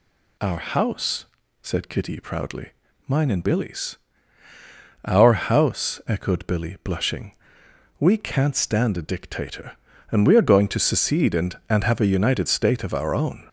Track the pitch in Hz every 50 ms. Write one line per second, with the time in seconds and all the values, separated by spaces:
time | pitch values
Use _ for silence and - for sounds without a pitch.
0 | _ _ _ _ _ _ _ _ 107 95 87 82 - - - 143 214 247 - -
1 | - - - - - _ _ _ _ _ _ _ - - - 87 - _ - -
2 | 92 - 80 - - - - 82 - - - 64 - - _ _ _ _ _ _
3 | _ - 127 151 156 139 104 90 - 101 160 190 165 151 - - - - - _
4 | _ _ _ _ _ _ _ _ - - - - - - - - - - _ _
5 | - - 92 98 110 123 113 - - - 113 135 160 127 104 - - - - -
6 | - - 110 - - - 92 87 - - 92 82 82 82 92 - _ 98 85 -
7 | - - - 67 - 95 _ _ _ _ _ - - - _ _ _ _ _ _
8 | 147 170 220 214 - - - 139 135 147 131 - - - - 107 120 117 95 90
9 | 78 - 92 85 - - - - 73 67 - - - - - _ _ _ - -
10 | _ - - 104 104 127 202 240 170 127 101 98 101 101 - 104 - - - -
11 | - - 143 170 - - 87 82 85 90 - - _ _ 113 104 - 110 117 -
12 | 110 101 95 92 98 123 131 101 85 - - - - 107 123 120 - 87 - 67
13 | 76 78 73 107 156 135 - - - -